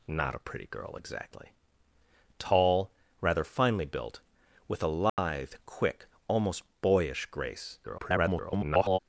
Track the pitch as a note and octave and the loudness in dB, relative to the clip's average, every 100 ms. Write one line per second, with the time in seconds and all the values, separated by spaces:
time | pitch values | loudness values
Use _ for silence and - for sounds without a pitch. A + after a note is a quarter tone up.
0 | - D#2 C#2 - - - - - - - | -4 -2 -2 -4 -10 -12 -10 -12 -10 -12
1 | - - - - - _ _ _ _ _ | -12 -12 -12 -18 -20 _ _ _ _ _
2 | _ _ _ _ - F#2+ F#2 F2+ G2 _ | _ _ _ _ 4 6 6 4 0 _
3 | _ _ E2+ E2+ D#2 - B2+ G#2 D2 C#2 | _ _ 0 0 -2 0 2 2 -2 -6
4 | A#1 - _ _ _ _ - - E2+ D#2+ | -8 -12 _ _ _ _ -10 -2 -2 2
5 | G#2 - F2 D2 C2 - - - G#2 - | 0 0 -2 -4 -8 -14 -20 -2 -2 -2
6 | - _ - A2 G2+ F2 _ _ F#2+ F#2+ | -20 _ -2 0 0 -4 _ _ 4 4
7 | D#2 C2 - - C2 - - - - - | 4 -4 -8 -6 -8 -8 -16 -16 -14 -12
8 | - F2+ F2 F2 - G2 F#2+ E2 G2 F#2+ | -2 2 2 0 -2 -2 2 2 4 2